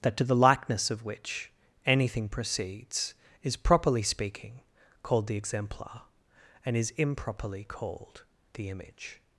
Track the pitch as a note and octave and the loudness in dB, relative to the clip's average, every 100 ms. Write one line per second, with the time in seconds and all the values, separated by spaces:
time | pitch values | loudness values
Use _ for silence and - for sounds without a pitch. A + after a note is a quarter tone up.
0 | B2+ G#2+ B2+ B2 B2+ C3+ - G#2+ - A2 | -2 0 2 8 8 6 0 -2 -2 -2
1 | A2+ - - - - _ _ _ - C3+ | -6 -8 -8 -10 -12 _ _ _ 2 4
2 | B2 A#2+ G#2 - A2+ - F#2 G2+ B2 - | 4 0 -4 -4 -4 -4 -4 -8 -8 -6
3 | - - _ _ C#3 - - E3+ D#3+ A#2+ | -6 -10 _ _ -4 -2 6 6 6 2
4 | G#2 - G2+ - G#2+ B2 _ _ _ _ | 0 -2 -6 -8 -16 -18 _ _ _ _
5 | - A#2+ G#2+ G#2 - G#2+ G#2 - - A2+ | 0 0 2 -4 -2 -4 -6 -8 -12 -14
6 | - _ _ _ - - - A#2 A2+ - | -20 _ _ _ -20 -10 -2 0 0 0
7 | D3 C#3+ - G2+ G#2 G2 G#2 - - - | -2 -2 -6 -6 -6 -8 -10 -8 -6 -8
8 | - - - _ _ - G2 F#2+ - - | -14 -20 -20 _ _ -10 -8 -8 -12 -16
9 | - - _ | -16 -16 _